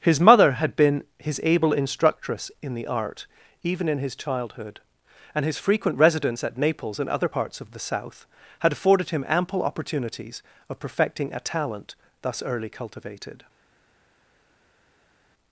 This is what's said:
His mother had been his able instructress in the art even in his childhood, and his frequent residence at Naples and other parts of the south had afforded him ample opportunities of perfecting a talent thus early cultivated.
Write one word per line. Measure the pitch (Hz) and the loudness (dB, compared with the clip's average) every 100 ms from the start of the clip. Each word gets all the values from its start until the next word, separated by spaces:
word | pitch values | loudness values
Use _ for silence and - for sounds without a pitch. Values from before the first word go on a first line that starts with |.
His | 170 147 | 4 6
mother | 185 233 160 | 8 10 8
had | 120 151 | 4 -2
been | - 147 143 - _ | 4 4 4 -4 _
his | 156 143 | -8 -2
able | 160 170 156 | 0 2 2
instructress | 143 135 - 160 - - 110 - - | 0 -2 2 2 2 -8 -8 -10 -12
in | 143 | -8
the | 120 131 | -8 -4
art | 120 107 - - _ _ _ | -4 -4 -10 -20 _ _ _
even | 170 175 170 | -6 -2 -2
in | 143 | -2
his | 135 | -4
childhood, | - - 131 120 - 107 - _ _ _ _ - | -6 -4 -4 -4 -10 -12 -14 _ _ _ _ -8
and | 151 | -4
his | 147 147 | -4 -2
frequent | - 214 175 | 0 2 0
residence | 135 160 135 131 117 | 4 4 4 -4 -4
at | - 120 | -8 -2
Naples | 151 160 113 104 | -2 -2 -8 -6
and | 143 | -4
other | 143 175 | -4 -4
parts | 139 110 - | -4 -6 -8
of | 113 | -16
the | 120 | -12
south | - 110 113 - - _ - - | -6 -6 -8 -18 -20 _ -20 0
had | 165 | 0
afforded | 151 190 190 180 | 2 4 4 2
him | 147 131 | -4 0
ample | 165 180 196 | -2 0 -2
opportunities | 143 - 143 147 120 - 113 - _ _ _ | -4 -4 -6 -4 -6 -8 -14 -16 _ _ _
of | 135 | -10
perfecting | 139 - 151 - 139 | -6 -2 -2 0 -6
a | 131 | -6
talent | - 165 143 104 - - _ _ | -6 -4 -4 -6 -12 -20 _ _
thus | 127 - | -8 -6
early | 165 120 110 | -6 -4 -6
cultivated. | - 117 - 104 101 - - _ _ _ _ _ _ _ _ _ _ _ _ _ _ _ _ _ _ _ _ _ | -10 -12 -10 -14 -14 -16 -16 _ _ _ _ _ _ _ _ _ _ _ _ _ _ _ _ _ _ _ _ _